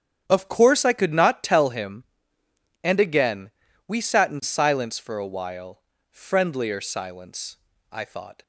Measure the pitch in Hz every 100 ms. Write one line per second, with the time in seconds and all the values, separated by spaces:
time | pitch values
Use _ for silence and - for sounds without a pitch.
0 | _ _ _ 185 - - 240 285 247 240
1 | 180 156 185 247 - 170 139 120 101 104
2 | _ _ _ _ _ _ _ _ 170 190
3 | 196 147 123 101 95 _ _ _ - 226
4 | - 220 190 143 - - 151 139 117 -
5 | - 107 98 92 92 90 92 90 _ _
6 | _ _ - 190 180 131 113 101 - 104
7 | 95 90 90 - - - _ _ _ 110
8 | 104 - 98 -